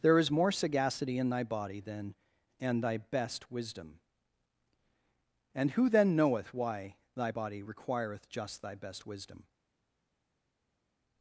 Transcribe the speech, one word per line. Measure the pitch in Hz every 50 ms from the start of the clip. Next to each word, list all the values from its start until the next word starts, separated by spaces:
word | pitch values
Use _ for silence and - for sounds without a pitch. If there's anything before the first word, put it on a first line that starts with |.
There | - 160 160 165
is | 160 139
more | 147 160 175 196
sagacity | 190 - - 160 143 135 135 135 - - 147 131 123
in | 127 131 123
thy | 123 123 123
body | 110 113 107 104 98 98 104
than | 95 110 104 104 104 101 98 _ _ _ _ _ _ _ _ _
and | 131 127 120 117 117
thy | 117 113
best | 110 110 _ - - 117 113 - - - _
wisdom. | 123 120 117 110 - - 85 78 76 82 _ _ _ _ _ _ _ _ _ _ _ _ _ _ _ _ _ _ _ _ _ _ _ _ _ _ _ _ _ _ _
And | 135 135 143
who | - 220 254 240
then | 220 214 202 196 170
knoweth | 151 156 143 123 107 101 - -
why | 123 120 117 110 101 95 98 - _ _ _ _
thy | 127 120 113
body | 110 117 110 107 104 101
requireth | 101 107 104 - - - 127 120 117 107 104 101 - _
just | - 123 107 104 - -
thy | - 101 98
best | 98 101 98 92 - -
wisdom? | 107 104 98 - - 90 85 - _ _ _ _ _ _ _ _ _ _ _ _ _ _ _ _ _ _ _ _ _ _ _ _ _ _ _ _ _ _ _ _ _ _ _